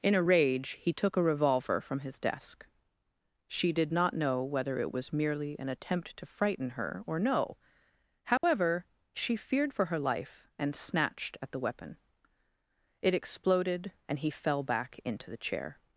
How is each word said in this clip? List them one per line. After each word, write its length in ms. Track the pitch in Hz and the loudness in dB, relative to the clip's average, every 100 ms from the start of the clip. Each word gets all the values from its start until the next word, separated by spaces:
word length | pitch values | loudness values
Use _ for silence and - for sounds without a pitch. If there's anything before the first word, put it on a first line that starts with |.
In 120 | 202 | 4
a 80 | 202 | 4
rage 580 | 175 180 143 131 135 - | 6 6 6 2 -4 -2
he 120 | 175 | -2
took 240 | - 202 185 | 2 0 4
a 60 | |
revolver 580 | 165 147 147 131 - 90 | 2 4 4 2 2 -2
from 180 | - 139 | 0 -6
his 200 | 135 - | -6 -2
desk. 460 | - - - - - _ _ _ _ _ _ _ _ | -2 -2 -12 -18 -20 _ _ _ _ _ _ _ _
She 240 | - 180 | 0 2
did 220 | 160 156 | 2 2
not 220 | 165 175 | 2 2
know 300 | 160 147 127 | 2 0 0
whether 340 | 131 143 131 131 | 0 -2 0 -2
it 140 | - | -2
was 200 | 127 - | -4 -2
merely 460 | 151 151 147 147 143 | -2 0 -2 -6 -6
an 100 | 135 | -6
attempt 480 | 131 - 180 - - | -6 -2 -2 -2 -16
to 80 | - | -16
frighten 440 | - 208 - 127 | -2 0 0 -6
her 320 | 123 90 90 120 | -4 -4 -4 -4
or 100 | 160 | -2
no; 380 | 233 214 - - _ _ _ _ _ _ | 0 0 -2 -6 _ _ _ _ _ _
however, 600 | - 359 349 247 170 175 - _ _ | 0 2 4 4 2 0 -4 _ _
she 240 | - - 226 | -8 -4 -4
feared 380 | - 262 285 | 0 0 0
for 120 | - 175 | 0 0
her 120 | 165 | 0
life 480 | 139 120 135 - _ - | 0 -2 -4 -16 _ -4
and 200 | 143 143 | -4 -4
snatched 600 | - 170 143 - - - | -2 0 0 -2 -10 -10
at 80 | - | -10
the 100 | 135 | -4
weapon. 380 | 120 - - - _ _ _ _ _ _ _ _ _ _ | -4 -4 -14 -14 _ _ _ _ _ _ _ _ _ _
It 140 | 180 180 | 0 0
exploded 760 | - - 190 185 180 180 185 _ - | -4 -2 2 4 2 -2 -6 _ -6
and 120 | 147 | -2
he 100 | 156 | -2
fell 320 | - 160 143 | -2 0 0
back 380 | 135 117 127 - | 0 -2 -2 -8
into 280 | - 104 - | -8 -6 -8
the 60 | 113 | -10
chair. 420 | - 82 67 - _ | -6 -4 -6 -12 _